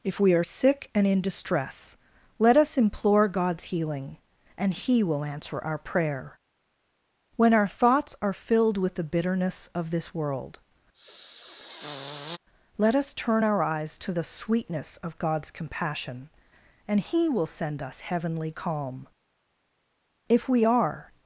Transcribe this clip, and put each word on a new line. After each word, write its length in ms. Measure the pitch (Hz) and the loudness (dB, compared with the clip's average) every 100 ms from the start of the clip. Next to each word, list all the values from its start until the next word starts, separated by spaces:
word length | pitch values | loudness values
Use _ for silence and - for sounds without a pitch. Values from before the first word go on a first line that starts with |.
If 160 | 196 - | -4 4
we 140 | 196 | 4
are 100 | 170 | 6
sick 480 | 170 - 262 277 - | 2 2 2 2 -2
and 120 | 208 202 | 2 2
in 140 | 196 | 2
distress 760 | 185 - - 143 135 - - - _ _ _ _ | 0 -6 -2 -2 -2 -10 -16 -18 _ _ _ _
let 160 | 220 262 | 6 6
us 200 | 294 - | 4 2
implore 500 | 214 - 208 208 208 | 2 2 4 4 4
God's 380 | 185 180 165 | 2 -2 -2
healing, 500 | - 170 156 143 135 156 _ _ _ - | -4 -4 -4 -4 -8 -14 _ _ _ -4
and 160 | 196 | -2
He 300 | 170 - 240 | -2 2 2
will 220 | 185 143 | 2 0
answer 340 | 147 143 - 147 | -4 -8 -8 -6
our 200 | 156 156 | -4 -6
prayer. 600 | - 185 160 135 147 - _ _ _ _ _ _ _ _ _ | -2 0 0 -4 -10 -18 _ _ _ _ _ _ _ _ _
When 180 | - 226 | 4 6
our 140 | 226 202 | 6 2
thoughts 480 | - 240 277 - - | 4 4 4 0 -6
are 100 | 202 | -4
filled 440 | 185 - 226 226 196 | -6 2 4 4 2
with 180 | 180 | -2
the 80 | - | -2
bitterness 680 | 156 170 180 185 185 - - | -2 -2 0 0 -2 -4 -8
of 160 | 175 165 | -6 -2
this 240 | 170 - | -4 -4
world, 460 | 165 147 135 139 - _ _ _ _ - - - - - - - - 147 143 139 147 147 175 _ _ _ - | -4 -4 -4 -8 -16 _ _ _ _ -20 -20 -20 -20 -20 -20 -18 -16 -12 -12 -12 -12 -12 -14 _ _ _ 0
let 160 | 214 | 2
us 200 | 269 285 | 2 -2
turn 320 | - - 220 | -6 0 2
our 180 | 220 202 | 2 2
eyes 380 | 156 156 156 - | 0 -2 -6 -8
to 120 | - | -4
the 120 | 170 | -4
sweetness 760 | 156 - - 233 - 160 - - | -4 -8 -2 -2 -2 -8 -8 -10
of 160 | 165 - | -12 -4
God's 320 | 160 156 147 | -2 -2 -6
compassion 760 | - 156 - 165 147 - 123 139 _ _ _ _ _ - | -12 -12 -6 -4 -4 -8 -12 -14 _ _ _ _ _ -2
and 120 | 208 | -2
He 300 | - 330 330 | 2 0 2
will 160 | 226 | 0
send 380 | 160 - 156 147 | -2 -4 -6 -6
us 180 | 135 - | -8 -10
Heavenly 480 | - 175 165 165 160 | -4 -4 -2 -4 -6
calm 580 | 156 180 151 135 131 131 _ _ _ _ _ _ _ _ _ _ _ _ | -6 -4 -4 -6 -10 -14 _ _ _ _ _ _ _ _ _ _ _ _
If 180 | 240 - | 0 4
we 160 | 247 | 2
are 480 | 220 240 165 143 - _ | 4 2 0 -4 -16 _